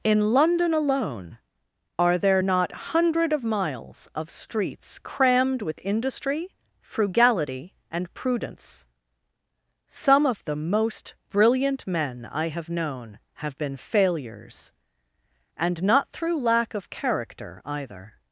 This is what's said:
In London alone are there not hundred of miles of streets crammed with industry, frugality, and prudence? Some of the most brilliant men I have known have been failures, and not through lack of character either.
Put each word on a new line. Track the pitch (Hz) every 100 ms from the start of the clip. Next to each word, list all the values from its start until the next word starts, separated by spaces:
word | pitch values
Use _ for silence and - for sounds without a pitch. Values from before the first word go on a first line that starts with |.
In | 220 214 214
London | 247 330 349 349
alone | 320 294 269 180 113 85 117 _ _ _ _ _ -
are | 175 175
there | 196 190
not | 190 185 180
hundred | - - 330 339 330 330
of | 302
miles | 226 214 170 123 135 - - -
of | 160
streets | - - 220 175 - - -
crammed | - - 262 247 262 262
with | 175 -
industry, | 196 214 262 - 311 294 359 _ _ _
frugality, | _ - 202 185 247 208 147 131 180 _ _
and | 170 180
prudence? | - - 196 120 - - - - _ _ _ _ _ _ _ _ _ _
Some | - - 277 294
of | 226
the | - 151
most | 160 214 220 - - _ _
brilliant | 196 220 254 277 269 -
men | 175 143 123 117
I | 147 160
have | 151 156
known | 170 160 131 113 104 _ -
have | 151 139
been | 143 135
failures, | - 214 185 165 123 107 104 - - _ _ _ _ _ _ _ _ -
and | 175 170
not | 196 247 -
through | - 339 330
lack | 233 233 226 208
of | -
character | - 269 160 117 - 101 90 -
either. | 147 131 92 104 _ _